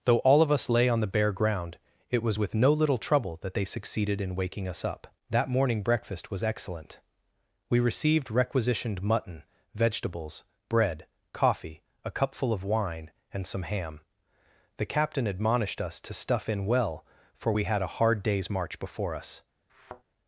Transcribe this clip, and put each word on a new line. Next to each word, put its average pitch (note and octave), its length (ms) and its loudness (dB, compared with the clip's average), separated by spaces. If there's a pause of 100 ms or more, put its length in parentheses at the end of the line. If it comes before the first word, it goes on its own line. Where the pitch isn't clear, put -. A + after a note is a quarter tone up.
Though A#2+ 140 6
all C#3 220 6
of D3 100 4
us C#3+ 180 2
lay A#2+ 200 4
on A#2 100 2
the A2 80 2
bare G#2+ 240 2
ground F#2+ 460 -2 (320)
it A#2 140 2
was A2 160 0
with G#2+ 180 0
no B2+ 160 6
little D3+ 260 2
trouble G#2 440 0
that F#2+ 140 -6
they G2+ 120 0
succeeded G2+ 560 -2
in F#2 120 -4
waking F#2 320 -4
us F2+ 160 -2
up. F2 260 -6 (200)
That A#2+ 220 0
morning B2 320 0
breakfast A#2 480 -2
was F#2 120 -4
excellent. F#2+ 580 -4 (680)
We A#2+ 120 4
received D3 500 2
requisitioned A2+ 720 0
mutton, G2+ 400 -2 (320)
vegetables, F2 680 -2 (260)
bread, F#2+ 340 2 (300)
coffee, F#2+ 480 0 (240)
a G2+ 40 -2
cupful C3+ 440 -2
of F#2 100 -4
wine, F#2 460 -2 (240)
and G2 120 -2
some F#2 180 -2
ham. E2+ 360 -6 (760)
The G#2+ 80 -2
captain D3+ 400 -2
admonished G#2+ 560 0
us F2 180 -4
to - 140 -8
stuff - 340 -2
in G2+ 160 -2
well, G2+ 400 0 (300)
for - 180 -2
we G#2 140 2
had G2 180 0
a F2+ 160 -6
hard A2+ 240 2
day's G2+ 300 0
march F#2 260 -4
before F#2+ 380 -6
us. - 260 -6 (880)